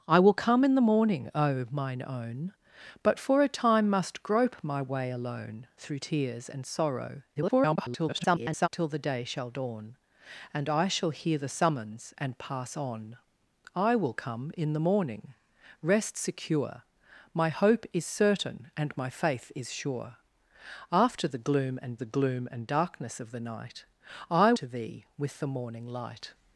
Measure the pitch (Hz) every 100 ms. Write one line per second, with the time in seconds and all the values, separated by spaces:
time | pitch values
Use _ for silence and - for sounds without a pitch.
0 | - 165 196 196 - 247 277 269 233 214
1 | 220 160 120 151 147 131 120 139 135 127
2 | - 127 117 120 175 _ _ - - -
3 | 214 - - 269 285 - 240 220 214 196
4 | 170 - - 220 247 - 151 143 131 135
5 | 127 123 123 120 110 110 123 _ - 143
6 | - 151 131 117 - 135 131 - 156 123
7 | 120 135 - - 170 262 156 156 - -
8 | 160 156 - 175 160 156 175 - 160 147
9 | 147 127 120 - 123 127 127 110 107 127
10 | _ _ - - - 151 143 151 190 -
11 | 170 - 165 151 139 - 170 139 107 110
12 | - - 139 120 - 135 123 156 135 113
13 | 110 113 _ _ _ _ - 175 214 240
14 | 151 - - 113 143 - 151 151 165 202
15 | 156 107 - - _ _ - - 156 214
16 | - - - - - 156 120 - _ _
17 | _ - - 165 160 - 202 226 - 175
18 | - - 208 202 - - - - 151 -
19 | 127 - 165 123 - - 120 - 143 123
20 | 110 - _ _ _ _ - - - 175
21 | 247 - 156 127 131 143 131 127 127 117
22 | 113 139 135 123 123 120 113 143 175 -
23 | 117 - 110 120 117 113 117 - - _
24 | - - - 170 214 240 123 123 113 -
25 | - - 143 - 143 131 123 113 120 123
26 | 113 113 - _ _